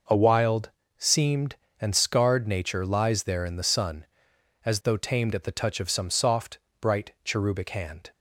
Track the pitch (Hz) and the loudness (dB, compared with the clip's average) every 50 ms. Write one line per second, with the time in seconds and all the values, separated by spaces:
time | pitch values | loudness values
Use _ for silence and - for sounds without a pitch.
0 | _ - 107 101 107 113 113 113 117 113 113 113 110 - _ _ _ _ _ _ | _ 2 4 6 6 6 6 6 4 2 0 -2 -4 -8 _ _ _ _ _ _
1 | - - - 160 151 147 143 139 143 139 - _ _ _ _ _ 113 104 95 - | 0 0 2 2 2 2 0 0 -2 -4 -6 _ _ _ _ _ -4 0 0 0
2 | - - - 120 120 123 127 127 117 107 101 92 90 - - 92 95 95 101 101 | 0 2 2 4 4 4 4 2 0 0 -2 -2 -2 -2 -4 -4 -2 0 0 0
3 | 110 113 113 98 - - 92 87 87 87 87 87 90 - - 123 101 85 78 82 | 2 2 0 0 -2 -2 -2 -2 -2 -4 -6 -4 -2 0 0 0 -2 -4 -6 -10
4 | - _ _ _ _ _ _ _ _ _ _ _ _ 117 107 101 _ 123 110 104 | -14 _ _ _ _ _ _ _ _ _ _ _ _ -2 -2 0 _ 0 0 0
5 | - - 131 120 117 113 101 98 - - - - - 110 - - 95 - - - | -2 -2 -2 0 0 0 -2 -2 -4 -6 -6 -2 -4 -4 -2 -4 -4 -4 -4 -4
6 | 95 90 - - - 123 113 117 - - - _ _ _ _ _ - 110 104 104 | -4 -2 -2 0 2 2 0 0 -4 -8 -18 _ _ _ _ _ 0 0 0 0
7 | 107 - _ _ _ - - 110 101 104 98 95 92 - - 104 87 78 78 82 | -2 -8 _ _ _ -4 -2 0 0 0 -2 -2 -6 -6 -6 -8 -8 -8 -10 -16
8 | - - _ _ | -18 -20 _ _